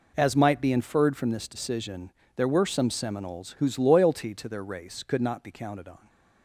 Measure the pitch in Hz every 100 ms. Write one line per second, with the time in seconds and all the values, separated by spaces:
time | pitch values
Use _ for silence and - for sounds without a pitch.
0 | _ - 139 135 143 131 135 123 - 151
1 | 147 139 120 113 - - - 117 110 92
2 | 90 _ _ - 131 156 190 - 123 -
3 | 113 101 95 87 95 - 139 120 127 165
4 | 180 - 113 104 113 107 98 92 90 -
5 | - 135 120 117 - - 110 101 87 85
6 | 107 _ _ _